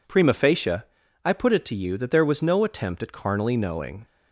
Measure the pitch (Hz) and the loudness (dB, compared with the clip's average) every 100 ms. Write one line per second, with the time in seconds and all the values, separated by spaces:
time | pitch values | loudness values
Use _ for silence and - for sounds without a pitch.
0 | _ 190 160 113 139 175 - 92 - _ | _ 4 4 4 2 2 0 -4 -8 _
1 | _ _ 175 190 247 202 - 107 92 98 | _ _ -4 0 0 0 -2 -6 -4 -4
2 | 123 160 151 143 160 190 220 - 95 87 | 0 2 2 0 0 0 -2 -4 -6 -6
3 | 113 - 101 101 110 123 98 82 65 92 | -10 -6 -4 -2 0 -2 -2 -6 -8 -12
4 | 113 _ _ | -18 _ _